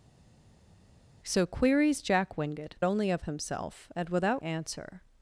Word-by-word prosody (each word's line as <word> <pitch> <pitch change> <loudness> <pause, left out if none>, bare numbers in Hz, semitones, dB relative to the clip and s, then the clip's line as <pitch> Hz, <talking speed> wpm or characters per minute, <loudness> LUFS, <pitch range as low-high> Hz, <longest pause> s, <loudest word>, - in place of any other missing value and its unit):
So 185 -4 +2
queries 280 - +4
Jack 190 -2 +2
Wingate, 150 0 -5
only 200 +1 +2
of 175 -2 -1
himself, 150 -2 -6
and 175 -1 -4
without 190 +9 +1
answer. 165 +3 -7
180 Hz, 115 wpm, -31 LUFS, 160-205 Hz, -, queries